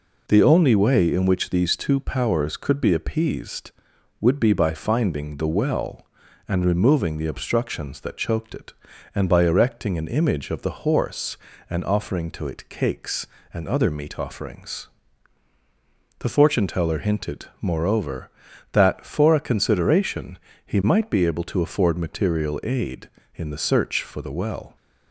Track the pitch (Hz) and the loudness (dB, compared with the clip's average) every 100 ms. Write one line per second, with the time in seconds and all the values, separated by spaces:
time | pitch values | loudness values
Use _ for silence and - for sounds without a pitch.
0 | _ _ - 104 104 170 151 104 107 127 | _ _ 2 4 6 6 6 4 4 4
1 | 85 82 95 92 - 90 87 - - 139 | 2 2 2 0 0 0 0 -2 0 -2
2 | - 131 120 85 76 - - 143 110 80 | 0 -2 0 0 -2 -4 -2 0 2 2
3 | - 151 165 71 55 - - _ _ _ | 0 -2 -2 -2 -6 -14 -16 _ _ _
4 | _ _ 110 143 110 92 80 80 - 117 | _ _ 0 2 2 4 2 0 -2 0
5 | 107 76 76 73 78 87 139 92 55 - | 0 -2 -6 -4 -2 0 -2 -2 -4 -10
6 | _ _ _ _ - 95 90 87 113 147 | _ _ _ _ -4 0 2 4 4 4
7 | 90 78 78 76 - 117 123 - 71 - | 0 -2 -4 -4 -2 -2 -2 -8 -8 -8
8 | - - - 110 - - - _ - - | -10 -8 -2 -2 -4 -16 -16 _ -20 -20
9 | - 101 95 90 87 87 123 - 110 85 | -8 -2 2 4 6 4 2 0 -4 -4
10 | 78 131 165 76 - 78 92 - 151 151 | -2 0 0 0 -4 -4 -4 -4 0 0
11 | 69 - - - - - _ 87 85 104 | 0 -6 -12 -12 -20 -20 _ -4 0 -2
12 | - 92 82 - 76 - - - 120 73 | -2 -4 -4 -6 -8 -8 -16 -4 -2 -2
13 | - - - - _ 87 80 135 110 73 | -8 -10 -10 -18 _ -10 -4 0 0 0
14 | 73 - 71 - 69 53 - - - _ | -8 -8 -8 -8 -12 -12 -14 -14 -14 _
15 | _ _ _ _ _ _ _ _ _ _ | _ _ _ _ _ _ _ _ _ _
16 | _ _ - - 147 - 95 - 85 78 | _ _ -2 4 4 4 -2 0 0 0
17 | 104 104 - 73 - _ 98 82 85 110 | 0 -2 -4 -10 -14 _ -4 0 0 0
18 | 76 65 - _ - - _ 110 95 - | -2 -8 -12 _ -20 -20 _ 4 4 2
19 | - - 151 156 - 110 - 95 87 170 | -10 2 4 4 0 -2 2 2 4 2
20 | 196 - 67 82 _ - _ 101 98 190 | 0 -8 -10 -16 _ -20 _ 0 2 2
21 | 220 104 85 80 82 95 82 - 90 82 | 2 2 2 0 -4 -2 -2 0 0 0
22 | 82 - 95 80 76 76 - 131 73 65 | -6 -2 0 0 -2 -4 -4 -4 -4 -8
23 | - _ _ - 78 73 - 131 - - | -16 _ _ -10 -8 -6 0 0 0 -4
24 | - 76 69 73 107 80 - _ _ _ | -6 -10 -8 -6 -4 -6 -10 _ _ _
25 | _ | _